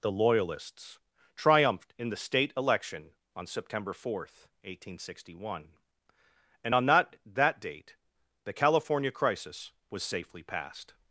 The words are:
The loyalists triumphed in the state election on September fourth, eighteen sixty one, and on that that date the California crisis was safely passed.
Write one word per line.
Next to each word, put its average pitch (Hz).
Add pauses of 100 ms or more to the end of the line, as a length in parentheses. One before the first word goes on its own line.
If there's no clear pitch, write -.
The 107
loyalists 101 (360)
triumphed 147
in 120
the 104
state 135
election 104 (240)
on 90
September 101
fourth, - (140)
eighteen 92
sixty 87
one, 85 (880)
and 117
on 123
that 156
that 135
date 78 (480)
the 101
California 143
crisis - (160)
was 98
safely 87
passed. - (180)